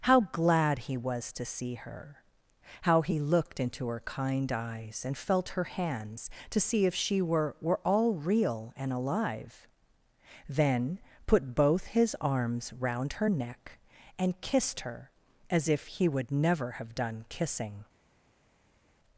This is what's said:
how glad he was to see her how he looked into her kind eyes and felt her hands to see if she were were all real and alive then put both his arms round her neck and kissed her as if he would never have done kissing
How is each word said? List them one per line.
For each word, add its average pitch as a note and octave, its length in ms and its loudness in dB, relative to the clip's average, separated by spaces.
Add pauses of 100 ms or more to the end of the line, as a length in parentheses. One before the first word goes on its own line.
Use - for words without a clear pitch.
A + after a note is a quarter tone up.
how B3+ 160 8 (100)
glad D#3+ 480 4
he C3 180 -6
was A#2+ 360 -4
to A#2+ 120 -6
see B2 300 -6
her A#2 460 -14 (640)
how E3 180 6
he D#3+ 180 0
looked D3+ 400 2
into B2+ 280 -2
her A#2 160 -4
kind C3+ 480 -2
eyes A2+ 540 -6
and C3+ 100 -2
felt F#3 340 0
her F3+ 160 -2
hands A#2 640 -6 (180)
to A3 100 0
see G3+ 280 2
if F3+ 80 0
she - 260 0
were D#3+ 400 0
were E3 240 0
all A3 280 4
real D3 600 0
and C3+ 160 -4
alive C3 760 -4 (840)
then C#3 500 2 (280)
put C3+ 260 4
both D3+ 320 4
his A#3 340 2
arms A#2+ 600 -2
round B2+ 340 -2
her G#3+ 160 0
neck B2+ 460 -2 (440)
and F#3 220 0
kissed - 400 0
her A#2+ 320 -10 (400)
as D#3+ 160 2
if D3+ 200 2
he - 200 0
would C3+ 240 0
never D3 400 2
have A2+ 240 -12
done A2+ 320 -4
kissing G#2 560 -6 (1300)